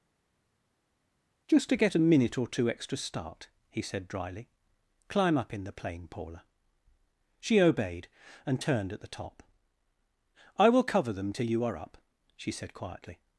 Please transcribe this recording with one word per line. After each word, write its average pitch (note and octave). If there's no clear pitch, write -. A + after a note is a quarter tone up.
"Just D4
to C#4
get G#3+
a F3
minute D#3+
or A#2+
two A#2+
extra -
start," -
he -
said F#2+
dryly. F#2
"Climb F3+
up A#2
in G2
the F#2+
plane, F2
Paula." E2
She G#3+
obeyed, G#2
and C3
turned G2+
at -
the -
top. -
"I G#3
will B3
cover C3+
them G2
till A#2+
you A2+
are G#2+
up," -
she -
said -
quietly. F#2